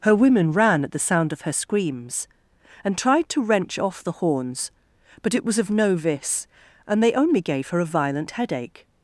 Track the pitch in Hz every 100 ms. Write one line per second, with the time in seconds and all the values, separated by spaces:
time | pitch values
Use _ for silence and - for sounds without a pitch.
0 | 214 214 262 233 165 160 220 160 143 151
1 | - 175 156 156 - - - 208 175 127
2 | 120 - - _ _ _ _ - 202 185
3 | 254 294 330 302 220 208 180 - 190 -
4 | - - 175 139 127 127 - _ _ _
5 | _ - 226 247 233 214 208 214 214 180
6 | 160 143 - - - _ _ _ - 214
7 | 226 240 320 254 170 139 135 175 165 160
8 | 139 139 151 - 240 135 123 - _ _